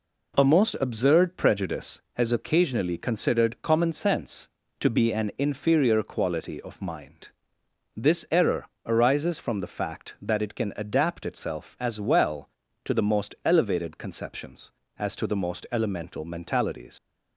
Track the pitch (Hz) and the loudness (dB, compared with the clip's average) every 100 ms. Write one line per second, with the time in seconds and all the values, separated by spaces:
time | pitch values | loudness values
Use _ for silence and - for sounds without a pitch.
0 | _ _ _ - 135 165 214 - 131 110 | _ _ _ 2 6 6 4 0 -4 2
1 | 131 160 180 - 131 101 92 71 - - | 4 4 4 2 2 2 -2 -4 -6 -12
2 | _ - 117 120 - 165 165 120 90 85 | _ -2 0 0 0 0 0 -2 -2 -2
3 | - 110 - 117 113 - - 160 170 - | -4 -2 0 2 0 0 0 2 2 0
4 | 202 127 73 - - _ _ _ 135 117 | 0 -2 -4 -8 -10 _ _ _ 0 2
5 | 113 104 107 - 143 139 165 165 127 110 | 2 2 -2 -2 -4 0 2 4 4 2
6 | 101 - 95 85 - 78 95 - 92 78 | 0 -2 0 0 -4 -10 -10 -8 -8 -8
7 | 71 - - _ _ _ _ _ _ - | -14 -20 -20 _ _ _ _ _ _ 0
8 | 127 170 - 170 147 78 - _ - 117 | 2 2 0 2 2 0 -4 _ -2 4
9 | 120 143 160 170 - 104 90 - 87 78 | 4 2 0 -2 -4 -4 -4 -4 -6 -6
10 | - - 104 107 107 - 107 - 104 123 | -14 -10 -2 0 -2 -2 -6 -4 -2 0
11 | 165 - - - 85 78 - - 123 107 | 0 -2 -8 -6 -6 -6 -10 -6 -6 -2
12 | 104 170 95 76 - _ _ _ - 113 | 2 2 2 -2 -12 _ _ _ -2 0
13 | 104 107 - - 156 175 107 87 82 - | 2 0 -2 -4 2 2 2 -2 -2 -8
14 | 98 - - - 67 65 - _ _ _ | -10 -8 -8 -10 -12 -16 -20 _ _ _
15 | 104 - 104 101 90 90 - 117 107 90 | -4 -2 -2 0 -2 -4 -4 -2 -2 -2
16 | 85 80 80 85 85 131 101 69 60 - | -6 -8 -6 -8 -2 -2 0 -4 -12 -16
17 | _ _ _ | _ _ _